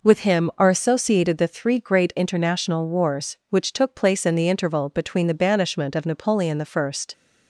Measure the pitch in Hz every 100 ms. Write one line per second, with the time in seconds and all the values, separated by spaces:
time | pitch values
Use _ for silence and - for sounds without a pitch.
0 | 214 208 208 175 170 - 190 185 - 247
1 | - 202 175 160 165 - 226 247 - 190
2 | 180 - 180 175 170 175 - 165 160 175
3 | 165 139 - - _ 190 - - 262 -
4 | 196 196 175 165 170 190 180 151 143 170
5 | 160 185 170 160 185 208 180 - 143 160
6 | 160 156 - 208 170 147 147 170 139 143
7 | - - _ _